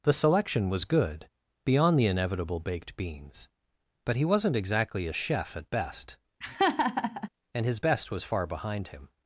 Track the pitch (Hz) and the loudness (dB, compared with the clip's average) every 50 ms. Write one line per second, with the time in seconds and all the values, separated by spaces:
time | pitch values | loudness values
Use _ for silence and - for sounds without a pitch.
0 | - 147 143 - - 156 165 202 208 - - 120 101 92 95 92 - - 165 160 | 4 4 4 6 6 6 4 4 2 2 0 0 2 2 0 0 0 2 2 2
1 | 113 80 76 78 - _ _ _ _ _ _ _ _ 135 127 139 156 175 170 147 | 2 2 -2 -8 -14 _ _ _ _ _ _ _ _ 2 4 4 6 6 6 6
2 | 117 101 92 92 92 92 98 90 87 80 87 82 80 92 90 87 - - - - | 4 4 4 2 0 0 0 -2 -2 -4 -4 -4 -2 -4 -4 -4 -8 -12 -8 -8
3 | 95 85 76 71 71 69 - - - _ _ _ _ _ _ _ _ _ _ _ | -8 -8 -8 -10 -14 -16 -16 -16 -18 _ _ _ _ _ _ _ _ _ _ _
4 | _ - 117 123 151 165 196 208 208 202 131 113 95 95 107 110 110 - - 101 | _ -2 0 0 2 2 2 2 2 2 0 0 0 0 0 0 0 0 -2 -4
5 | 87 80 78 - - - 156 104 - - - 80 76 _ - 117 - - - - | -4 -2 -4 -4 -2 -2 -2 -2 -2 -6 -10 -12 -8 _ -4 -4 -4 -4 -6 -8
6 | - - - _ _ _ _ _ - - - - 392 349 - - - 240 247 262 | -10 -10 -16 _ _ _ _ _ -16 -14 -2 0 0 2 2 2 0 0 0 -2
7 | - 226 - - - - _ _ _ _ - 120 113 123 120 110 - 160 147 - | -4 -4 -6 -8 -12 -12 _ _ _ _ -4 -2 0 0 -2 0 2 2 2 2
8 | - - 104 90 - - 110 98 90 80 85 80 - 107 107 104 98 - - 71 | 0 -4 -4 -6 -4 -2 -2 -2 -2 -2 -4 -6 -6 -6 -4 -4 -6 -8 -12 -16
9 | 69 - _ _ _ | -18 -20 _ _ _